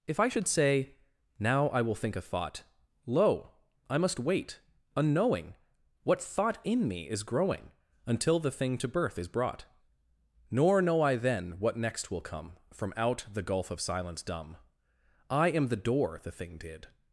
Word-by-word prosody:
If 155 +5 -4
I 220 +3 +6
should 230 -7 -1
say: 140 -3 +4 0.4
Now 135 +7 +3
I 125 -4 +2
will 110 -2 -1
think 110 -1 -4
a 95 - -4
thought, - - -5 0.4
Lo! - - +3 0.4
I 145 - +1
must 185 -4 +1
wait, 170 +10 -1 0.4
unknowing, 155 - +2 0.5
What - - +2
thought 225 -1 0
in 230 +4 +2
me 85 -4 -6
is 110 -2 -3
growing, 105 - -1 0.4
Until 120 +9 +3
the 140 -4 -1
thing 130 -1 -2
to 135 - -2
birth 170 - -1
is 85 - -5
brought; - - -3 0.8
Nor 175 - +5
know 165 -3 +4
I 140 -4 +4
then 105 -8 -1
what 115 +3 +1
next 115 -1 -3
will - - -4
come 80 +3 -11 0.2
From 105 -3 -6
out 115 +1 -1
the 105 -2 -4
gulf 95 0 -3
of 85 0 -6
silence 85 -1 -4
dumb. 80 -2 -8 0.7
I 160 +6 +4
am 155 -4 +2
the 115 -6 -3
door 130 +5 +1
the 85 - -9
thing 85 -2 -12
did 80 -1 -14
120 Hz, 175 wpm, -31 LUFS, 95-155 Hz, 0.8 s, I